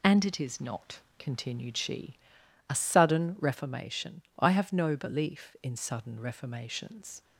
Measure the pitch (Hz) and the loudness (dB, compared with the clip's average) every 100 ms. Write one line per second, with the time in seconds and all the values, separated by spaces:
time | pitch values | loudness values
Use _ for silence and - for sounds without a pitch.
0 | 196 202 196 185 135 - 123 110 - - | 8 6 4 -2 -6 -6 -8 -8 -12 -20
1 | _ _ - 123 131 120 123 120 - 120 | _ _ -6 -6 -6 -6 -6 -6 -4 -6
2 | - - _ - _ _ - 143 - 180 | -10 -16 _ -20 _ _ -6 -4 6 8
3 | 165 160 170 196 147 - 139 127 - - | 8 6 0 0 -2 0 -6 -8 -8 -8
4 | - 165 _ - 165 190 190 185 160 147 | -8 -12 _ 2 4 4 2 0 2 0
5 | 107 131 156 147 - - 135 120 - 113 | -2 -2 -2 -4 -18 -8 -6 -6 -4 -6
6 | 117 110 120 - 123 120 117 - - 220 | -6 -8 -8 -8 -10 -8 -8 -8 -10 -16
7 | - - _ | -16 -18 _